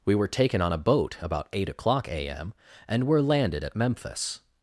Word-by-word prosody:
We 100 - +4
were 105 -1 +2
taken 130 -2 +2
on 85 -1 +2
a 85 - -1
boat 75 - +2
about - - -4
eight 95 -1 -2
o'clock 125 +3 0
A. 75 -4 -5
M. 70 -1 -9 0.3
and 120 +4 +1
were 155 0 +5
landed 140 - +2
at 70 - -7
Memphis. 120 +1 -2
105 Hz, 210 wpm, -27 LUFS, 85-130 Hz, 0.3 s, were